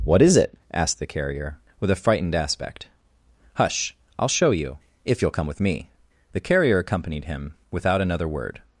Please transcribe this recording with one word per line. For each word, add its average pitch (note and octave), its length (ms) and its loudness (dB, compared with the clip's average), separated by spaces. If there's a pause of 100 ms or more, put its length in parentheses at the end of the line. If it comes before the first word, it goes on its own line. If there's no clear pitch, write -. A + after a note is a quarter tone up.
"What F2+ 200 6
is F3 120 8
it?" - 220 2 (160)
asked E2+ 240 -2
the - 80 -8
Carrier, D2 540 -8 (200)
with G2 120 0
a F#2 100 0
frightened F2 320 0
aspect. - 540 -6 (680)
"Hush! - 380 -2 (220)
I'll - 160 -2
show E3+ 160 2
you, D2 300 -2 (260)
if B2 160 0
you'll F2 80 2
come D#2+ 160 -2
with D2 140 -8
me." G2 320 -2 (400)
The F#2 100 -4
Carrier D#3 380 2
accompanied D#2+ 460 -4
him, C#2+ 280 -8 (160)
without F#2 320 0
another E2+ 260 0
word. C2 360 -8 (160)